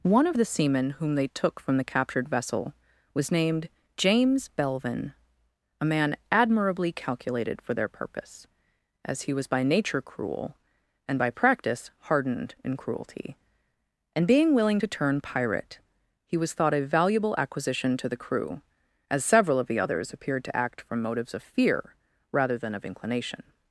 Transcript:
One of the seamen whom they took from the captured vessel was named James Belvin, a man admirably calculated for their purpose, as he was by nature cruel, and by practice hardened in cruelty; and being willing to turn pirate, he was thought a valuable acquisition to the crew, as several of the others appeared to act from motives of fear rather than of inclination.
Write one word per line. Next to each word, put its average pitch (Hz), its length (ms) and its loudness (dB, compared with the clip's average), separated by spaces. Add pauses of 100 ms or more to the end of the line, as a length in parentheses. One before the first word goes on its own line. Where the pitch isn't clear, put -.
One 220 220 6
of 339 120 2
the 233 100 4
seamen 135 460 2
whom 147 260 -2
they 135 100 2
took - 320 -2
from 135 180 0
the 131 60 0
captured 131 460 -2
vessel 123 440 -2 (400)
was 143 200 -2
named 160 360 0 (280)
James 254 600 2
Belvin, 135 560 -4 (680)
a 151 40 0
man 156 300 2 (160)
admirably 196 640 2
calculated 120 680 -4
for 123 140 -4
their 110 140 -2
purpose, - 580 -12 (580)
as - 180 -6
he 143 100 -4
was 135 160 -4
by 131 160 2
nature 151 360 2
cruel, - 540 -8 (540)
and 139 100 -2
by 123 120 2
practice - 600 0 (120)
hardened 135 600 -2
in 135 140 -4
cruelty; - 580 -10 (800)
and 170 100 2
being 285 300 6
willing 214 240 4
to 208 100 0
turn 143 360 0
pirate, - 560 -2 (480)
he 170 100 -4
was 160 160 -2
thought 151 220 2
a 143 100 0
valuable 202 540 2
acquisition 131 580 -2
to 127 120 -6
the 120 100 -4
crew, - 420 -6 (500)
as 139 140 0
several 175 340 4
of 120 80 0
the 113 120 -2
others 92 340 -2
appeared 131 320 -6
to - 100 -10
act 123 280 -4
from 117 180 -4
motives 113 320 -4
of - 100 -8
fear - 520 0 (380)
rather 127 260 0
than 110 160 -6
of 98 100 -8
inclination. 113 600 -6 (260)